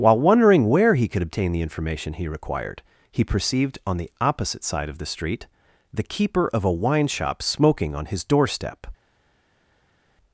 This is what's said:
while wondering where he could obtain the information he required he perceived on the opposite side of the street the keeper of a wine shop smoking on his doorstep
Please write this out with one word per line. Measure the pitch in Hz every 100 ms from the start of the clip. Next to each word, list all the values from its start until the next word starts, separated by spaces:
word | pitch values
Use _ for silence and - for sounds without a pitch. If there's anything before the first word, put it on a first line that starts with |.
while | 110 113
wondering | 156 226 220 185 107
where | 151 226
he | 151 113
could | 101
obtain | 82 - 92
the | 85
information | 82 - 80 78 80
he | 78 82
required | 76 - 67 52 50 _ _ _
he | -
perceived | 110 101 - 131 135 -
on | - 87
the | 85 _
opposite | 131 - 110 -
side | - 76 76
of | 73
the |
street | 78 - 80 107 - _ _ _ _
the | -
keeper | - - 208 185 175
of | 113
a | 95
wine | 85 113 151
shop | 147 - 71 -
smoking | - - 151 151 -
on | 73 76
his | 92
doorstep | - 147 131 - - - - - _ _ _ _ _ _ _ _ _ _ _ _ _